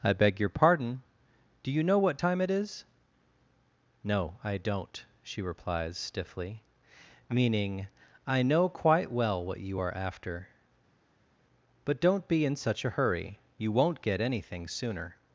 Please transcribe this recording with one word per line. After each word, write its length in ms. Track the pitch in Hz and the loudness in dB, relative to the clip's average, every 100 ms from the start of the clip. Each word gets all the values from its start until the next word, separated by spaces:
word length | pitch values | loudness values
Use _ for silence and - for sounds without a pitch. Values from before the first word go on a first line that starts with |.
"I 100 | 104 | 2
beg 260 | 98 104 98 | 4 4 4
your 100 | 101 | -2
pardon, 540 | - 160 170 120 127 _ _ _ _ _ _ | 4 6 6 0 -6 _ _ _ _ _ _
do 80 | - | -4
you 140 | 147 | 0
know 160 | 165 202 | 2 4
what 180 | 190 | 2
time 260 | 139 175 180 | 2 0 0
it 100 | 185 | 0
is?" 340 | 190 208 - - _ _ _ _ _ _ _ _ _ _ _ | 0 -4 -10 -18 _ _ _ _ _ _ _ _ _ _ _
"No, 380 | 104 101 85 92 | -2 0 0 -6
I 120 | 110 101 | -4 -4
don't," 480 | 104 101 - - - _ | -2 -4 -6 -14 -20 _
she 160 | - - | -12 -6
replies 560 | 90 82 - 85 82 87 | -6 -6 -4 -2 -2 -6
stiffly, 680 | - - 87 - 90 110 _ _ _ - - - _ | -8 -8 -8 -8 -10 -10 _ _ _ -20 -20 -20 _
meaning, 600 | 120 123 110 101 95 98 _ - - | 2 2 2 0 -4 -10 _ -20 -14
"I 180 | - 131 | -2 0
know 260 | 127 156 180 | 4 4 2
quite 420 | - 160 165 185 | 2 4 4 2
well 320 | 120 113 92 | 0 0 0
what 160 | 90 98 | -2 -6
you 220 | 98 95 | -4 -2
are 180 | 90 92 | -2 -2
after, 520 | 95 - - 87 90 _ _ _ _ _ _ _ _ _ _ _ _ _ | -6 -6 -8 -8 -12 _ _ _ _ _ _ _ _ _ _ _ _ _
but 160 | - 135 | -4 2
don't 280 | 175 196 - | 2 2 0
be 180 | 165 | 2
in 100 | 147 | 2
such 300 | 147 - 107 | 0 -2 -2
a 80 | 123 | -2
hurry, 460 | - 123 87 87 104 _ _ | 0 0 0 -4 -12 _ _
you 140 | 107 | 0
won't 320 | 107 165 160 | 4 2 0
get 180 | 110 95 | -2 0
anything 460 | 120 117 - 87 82 | 0 -2 -6 -10 -10
sooner." 500 | - 123 92 85 - _ | -6 -6 -6 -8 -14 _